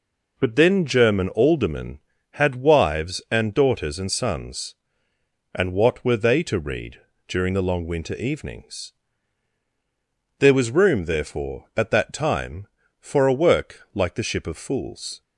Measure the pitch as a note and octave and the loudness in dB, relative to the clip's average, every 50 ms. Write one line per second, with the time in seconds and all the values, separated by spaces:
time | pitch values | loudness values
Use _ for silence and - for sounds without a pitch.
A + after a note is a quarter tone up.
0 | _ _ _ _ _ _ _ _ C#3 A#2+ A2+ C3 D#3+ F3+ G3 G3 E3+ B2+ - B2 | _ _ _ _ _ _ _ _ -4 0 4 4 4 4 4 2 0 0 4 4
1 | A#2+ A2 G2+ G2 F2+ F#2+ - G#2+ A#2+ D3+ E3+ D3 A2+ E2 C#2+ B1+ B1 B1 C2+ - | 4 6 4 2 0 -2 2 2 4 4 4 2 0 -2 -2 -6 -8 -10 -12 -16
2 | _ _ _ _ _ _ _ - C#3+ D3 B2+ B2+ B2+ D3+ D#3 C#3 G#2 D#2 D2+ D#2 | _ _ _ _ _ _ _ -2 -2 -2 -2 0 4 4 6 6 4 2 0 -4
3 | D#2+ F2+ F#2 - - _ A2+ A2+ A2 G#2+ G2+ C#3+ C#3 C3 A#2 - - D2+ D2+ F#2 | -6 -6 -10 -12 -6 _ -2 -2 -2 0 2 2 2 2 2 0 -4 -6 -6 -6
4 | F#2+ F#2+ - - B2+ A2+ E2+ C2+ B1 B1 B1 - - - - _ _ _ _ _ | -6 -6 -4 -4 -4 -4 -4 -6 -8 -12 -12 -12 -14 -14 -16 _ _ _ _ _
5 | _ _ _ _ _ _ _ _ _ _ - - F#2+ F#2 F2+ F#2+ G#2+ B2 - - | _ _ _ _ _ _ _ _ _ _ -6 -4 -4 -2 0 2 2 2 2 0
6 | _ B2+ A#2+ G#2+ G#2+ A#2 B2 D#3+ F3 - A2 F#2 D2 C#2+ C2 A#1+ A1+ A#1 - - | _ -2 0 2 2 2 2 2 -2 -4 -6 -4 -4 -6 -8 -8 -10 -12 -16 -20
7 | _ _ _ _ _ - F#2+ F#2 F#2 F#2 F#2+ G2 F#2 F2+ F2+ F2 E2+ E2 E2+ E2 | _ _ _ _ _ -6 -4 -2 -2 0 0 -2 0 -2 -2 -4 -4 -6 -6 -6
8 | D#2+ - - - F#2+ C3 D3 - - C#2 A#1 - - _ - - - - _ _ | -6 -8 -8 -6 -4 -6 -6 -6 -8 -12 -12 -14 -18 _ -16 -16 -16 -18 _ _
9 | _ _ _ _ _ _ _ _ _ _ _ _ _ _ _ _ _ _ _ _ | _ _ _ _ _ _ _ _ _ _ _ _ _ _ _ _ _ _ _ _
10 | _ _ _ _ _ _ _ _ C#3 C#3 C3 C3+ B2 A2+ A#2+ E3 G3+ G3 D3 G2+ | _ _ _ _ _ _ _ _ 6 6 6 6 2 2 2 2 4 4 2 0
11 | E2 D#2+ E2 D2+ D2+ - - D#2+ C#2+ C2+ C2+ - _ _ _ - G#2+ - - A2 | 0 -2 -2 -2 -4 -4 -6 -8 -8 -6 -8 -12 _ _ _ -4 -2 2 0 0
12 | - - - - D3 D3+ A#2 D2+ B1+ B1+ C#2 F#2 G2+ _ _ _ _ _ _ _ | 0 -2 -6 -4 -2 -2 -2 -2 -4 -8 -10 -14 -16 _ _ _ _ _ _ _
13 | _ - - D3 C3+ C3+ C3 C3 E3+ E3 A2 D2+ - _ - - - _ _ G2+ | _ -2 0 2 2 2 2 4 4 4 4 4 2 _ -20 -20 -20 _ _ -2
14 | F#2 F2 _ - A2 - - F2+ - E2+ D#2 - - - C#3+ A#2 - A2 G2+ - | -2 -2 _ -6 -6 -4 -4 -6 -6 -6 -10 -10 -8 -6 -6 -6 -6 -8 -12 -14
15 | - - - - _ _ _ | -14 -14 -14 -16 _ _ _